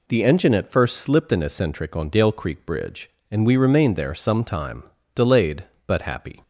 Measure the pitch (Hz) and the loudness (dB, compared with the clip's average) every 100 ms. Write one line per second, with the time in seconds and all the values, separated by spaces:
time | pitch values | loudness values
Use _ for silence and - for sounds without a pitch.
0 | _ 113 110 180 165 104 - 131 123 - | _ 0 2 4 4 2 0 0 0 -2
1 | - 156 - 98 73 - 85 - 78 85 | 0 0 0 -2 -2 -4 -6 -4 -8 -6
2 | 76 107 110 - 90 73 - 82 50 - | -2 2 2 0 -8 -8 -8 -8 -8 -12
3 | - _ _ 107 110 131 131 147 147 82 | -20 _ _ 0 2 4 4 4 2 0
4 | 69 82 - 110 117 90 69 58 - _ | -4 -4 -2 -2 -2 -6 -8 -12 -20 _
5 | _ - 120 127 82 73 - _ - 90 | _ -2 2 4 2 -4 -14 _ -4 -4
6 | - 62 - - | -4 -10 -14 -20